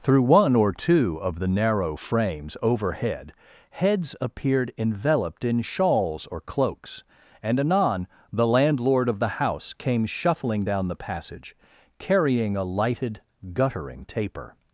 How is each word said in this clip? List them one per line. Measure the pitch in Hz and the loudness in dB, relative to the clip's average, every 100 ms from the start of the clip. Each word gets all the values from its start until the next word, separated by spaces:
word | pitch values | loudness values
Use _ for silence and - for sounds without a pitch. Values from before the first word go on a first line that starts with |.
Through | - 135 | 4 4
one | 123 175 180 | 6 6 6
or | 123 104 | 4 4
two | 90 - 170 107 80 | 0 2 2 2 0
of | 95 85 | -4 -2
the | 92 | 0
narrow | 95 110 107 85 | 2 2 0 -2
frames | 78 - 117 104 76 73 - | -6 -2 0 0 -4 -10 -2
overhead | 113 120 101 85 117 71 - _ _ - _ | 0 0 -2 -2 -4 -6 -10 _ _ -20 _
heads | - 190 208 156 - | -2 0 0 -4 -6
appeared | 127 - 143 131 123 - | -8 -4 0 0 0 -2
enveloped | 113 104 127 151 87 - | -2 0 0 2 0 -4
in | 120 117 | -2 0
shawls | 113 - 190 123 90 78 - | -2 0 2 2 0 -4 -8
or | 82 | -10
cloaks, | - - 123 - - - _ _ _ _ | -6 0 0 -2 -14 -18 _ _ _ _
and | 110 127 | -2 0
anon | 143 190 165 95 90 _ _ | 2 2 2 0 -6 _ _
the | 104 117 | 0 2
landlord | 123 147 143 123 131 123 | 4 4 2 2 2 2
of | 101 | 0
the | 110 | -2
house | - 135 73 - | 0 -2 -2 -8
came | - 127 120 110 | -6 -2 0 0
shuffling | - - - 123 107 | 0 -2 0 -2 0
down | 98 101 92 | 0 0 -2
the | 87 | -4
passage, | - 92 - - - _ _ _ _ _ | -8 -8 -8 -16 -18 _ _ _ _ _
carrying | - 190 151 123 110 101 | 0 2 4 2 0 -2
a | |
lighted, | 92 95 113 120 123 107 _ _ 92 | -2 0 0 0 -4 -6 _ _ -8
guttering | 87 135 92 71 62 | 0 0 -2 -10 -12
taper. | - 117 104 - 58 _ _ | -8 -4 -4 -6 -16 _ _